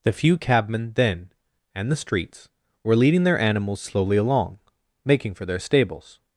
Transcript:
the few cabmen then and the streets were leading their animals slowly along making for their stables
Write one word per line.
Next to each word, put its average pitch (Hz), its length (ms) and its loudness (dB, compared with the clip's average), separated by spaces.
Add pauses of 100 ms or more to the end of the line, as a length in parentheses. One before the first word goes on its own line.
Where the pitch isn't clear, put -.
the 107 80 2
few 160 260 2
cabmen 113 580 -2
then 92 360 -2 (440)
and 107 180 -4
the 156 40 0
streets - 520 -6 (360)
were 113 120 2
leading 156 280 4
their 180 160 2
animals 101 420 0
slowly 98 340 0
along 104 440 0 (440)
making 131 300 0
for 101 100 -14
their 90 140 -4
stables 92 600 -2 (160)